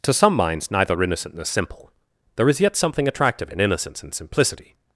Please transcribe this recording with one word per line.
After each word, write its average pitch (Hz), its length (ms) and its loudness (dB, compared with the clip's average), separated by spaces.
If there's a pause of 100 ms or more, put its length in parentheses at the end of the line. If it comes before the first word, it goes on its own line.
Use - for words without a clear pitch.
To 139 100 2
some 202 220 4
minds 82 360 0
neither 92 320 2
innocent 90 320 -4
nor 80 100 -10
simple, - 460 -6 (440)
there 120 140 2
is 139 100 0
yet 196 160 2
something 151 320 0
attractive 127 440 -2
in 85 80 -8
innocence 95 420 -2
and 80 120 -14
simplicity. - 640 -4 (180)